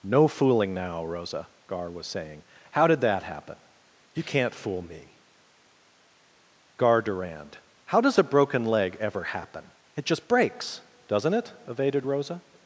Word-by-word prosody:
"No 135 Hz, +11 st, +6 dB
fooling 120 Hz, -10 st, +3 dB
now, 90 Hz, -3 st, -6 dB
Rosa," 85 Hz, +1 st, -7 dB, 0.2 s
Gar 90 Hz, -2 st, -7 dB
was 85 Hz, -2 st, -10 dB
saying, 75 Hz, -1 st, -9 dB, 0.3 s
"how 160 Hz, +2 st, +6 dB
did 160 Hz, -4 st, +4 dB
that 100 Hz, -6 st, +2 dB
happen? -, -, -12 dB, 0.6 s
You 165 Hz, -, -3 dB
can't 130 Hz, -7 st, 0 dB
fool 90 Hz, -2 st, -6 dB
me" 85 Hz, -1 st, -17 dB, 1.6 s
"Gar 115 Hz, -2 st, +5 dB
Durand! 90 Hz, -8 st, -7 dB, 0.3 s
How 225 Hz, -, +4 dB
does 270 Hz, -4 st, +4 dB
a -, -, +10 dB
broken 140 Hz, -5 st, +3 dB
leg 105 Hz, -4 st, +1 dB
ever 105 Hz, -1 st, -4 dB
happen? -, -, -8 dB, 0.3 s
It -, -, -6 dB
just -, -, -1 dB
breaks, -, -, +1 dB, 0.3 s
doesn't 120 Hz, -, +1 dB
it?" 230 Hz, +1 st, -1 dB
evaded 135 Hz, +2 st, -1 dB
Rosa. 140 Hz, +5 st, -3 dB
115 Hz, 145 wpm, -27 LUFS, 90-140 Hz, 1.6 s, a